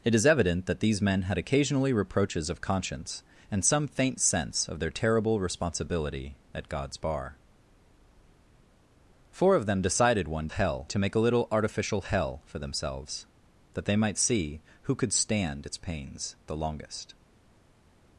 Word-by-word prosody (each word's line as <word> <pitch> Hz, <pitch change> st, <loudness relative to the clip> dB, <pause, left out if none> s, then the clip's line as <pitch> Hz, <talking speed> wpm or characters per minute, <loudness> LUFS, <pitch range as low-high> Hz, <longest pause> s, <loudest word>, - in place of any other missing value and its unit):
It 115 Hz, 0 st, +3 dB
is 115 Hz, -, +5 dB
evident 90 Hz, -, +5 dB
that 90 Hz, -, -2 dB
these 110 Hz, -1 st, +2 dB
men 100 Hz, -1 st, +2 dB
had 95 Hz, 0 st, -2 dB
occasionally 135 Hz, -, +2 dB
reproaches 95 Hz, -5 st, 0 dB
of -, -, -6 dB
conscience, 95 Hz, -1 st, -4 dB, 0.3 s
and 100 Hz, -3 st, -1 dB
some 150 Hz, +4 st, +5 dB
faint 130 Hz, 0 st, -1 dB
sense -, -, +3 dB
of -, -, -9 dB
their -, -, -2 dB
terrible 110 Hz, 0 st, +2 dB
responsibility 80 Hz, -6 st, -4 dB, 0.2 s
at -, -, -9 dB
God's 70 Hz, -1 st, -6 dB
bar. 75 Hz, -4 st, -5 dB, 1.9 s
Four 190 Hz, +2 st, +5 dB
of 175 Hz, -, +1 dB
them 100 Hz, -3 st, +1 dB
decided 100 Hz, 0 st, +4 dB
one 80 Hz, 0 st, -5 dB
hell 70 Hz, 0 st, -2 dB
to 105 Hz, -, -3 dB
make 100 Hz, 0 st, 0 dB
a 110 Hz, -, +4 dB
little 120 Hz, +1 st, +3 dB
artificial 110 Hz, 0 st, 0 dB
hell 65 Hz, +4 st, -2 dB
for -, -, -10 dB
themselves, 65 Hz, -2 st, -6 dB, 0.5 s
that -, -, -6 dB
they 100 Hz, -, +2 dB
might 105 Hz, -4 st, +1 dB
see 80 Hz, -11 st, +2 dB, 0.2 s
who -, -, -1 dB
could -, -, -2 dB
stand 80 Hz, -10 st, +1 dB
its -, -, -8 dB
pains 75 Hz, -5 st, -8 dB
the 75 Hz, -, -7 dB
longest. 80 Hz, -1 st, -7 dB
95 Hz, 155 wpm, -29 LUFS, 80-110 Hz, 1.9 s, is